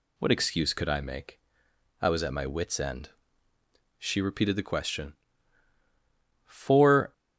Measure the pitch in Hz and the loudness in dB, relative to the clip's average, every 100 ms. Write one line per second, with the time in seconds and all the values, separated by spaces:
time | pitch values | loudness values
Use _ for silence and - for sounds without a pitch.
0 | _ _ 160 120 - 87 73 - 85 76 | _ _ 0 2 0 0 -2 -2 -2 -2
1 | 67 67 - _ _ _ _ _ _ _ | -4 -10 -12 _ _ _ _ _ _ _
2 | 87 82 80 69 67 73 85 - 69 64 | 0 0 -2 -4 -4 -6 -4 -4 -4 -6
3 | - _ _ _ _ _ _ _ _ _ | -14 _ _ _ _ _ _ _ _ _
4 | - 101 98 - 104 98 98 76 - - | -4 -2 -2 0 0 0 -2 -4 -4 -8
5 | 73 - _ _ _ _ _ _ _ _ | -10 -14 _ _ _ _ _ _ _ _
6 | _ _ _ _ _ - - 135 143 139 | _ _ _ _ _ -16 4 6 8 6
7 | - _ _ | 2 _ _